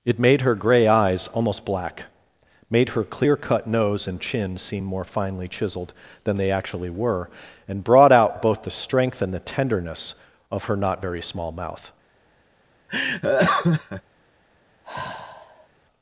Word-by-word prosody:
It 120 -1 0
made 130 +3 +6
her 125 -2 +3
gray 115 +2 +4
eyes 95 -4 +3
almost 115 -1 -2
black; 95 -5 -6 0.7
made 120 +2 +4
her 115 - -2
clear 145 +8 +1
cut - - -2
nose 105 -2 0
and 90 -2 -7
chin 100 -7 -4
seem 100 +1 -5
more 95 -1 -6
finely 95 -3 -5
chiseled 90 -1 -6 0.3
than 105 -2 -1
they 95 0 0
actually 90 -2 -4
were, 90 -2 -3 0.4
and 95 0 -7
brought 135 +3 +9
out 115 -4 +6
both 110 -1 +1
the - - -9
strength 130 -1 -1
and 95 -1 -3
the 90 - -8
tenderness 110 - -3 0.4
of - - -6
her 105 - -1
not 95 -2 -2
very 90 -3 -6
small 85 -1 -6
mouth. 85 -1 -11
100 Hz, 140 wpm, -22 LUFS, 95-115 Hz, 0.7 s, brought